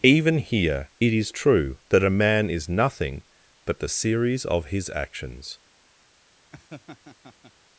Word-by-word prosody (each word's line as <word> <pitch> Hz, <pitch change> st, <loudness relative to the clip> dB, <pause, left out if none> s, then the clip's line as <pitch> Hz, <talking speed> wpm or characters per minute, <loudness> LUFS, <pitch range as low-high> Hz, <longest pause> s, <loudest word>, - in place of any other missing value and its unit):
Even 155 Hz, +4 st, +6 dB
here 85 Hz, -, -1 dB
it 115 Hz, -1 st, +3 dB
is 110 Hz, -1 st, 0 dB
true 65 Hz, -1 st, +1 dB
that 95 Hz, -, +5 dB
a 95 Hz, -, +3 dB
man 105 Hz, +2 st, +3 dB
is 85 Hz, 0 st, -5 dB
nothing 70 Hz, -5 st, -2 dB, 0.4 s
but -, -, -5 dB
the -, -, -5 dB
series 120 Hz, +3 st, 0 dB
of 85 Hz, -1 st, -2 dB
his 100 Hz, -2 st, -5 dB
actions. 65 Hz, +1 st, -9 dB
100 Hz, 125 wpm, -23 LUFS, 85-115 Hz, 0.4 s, Even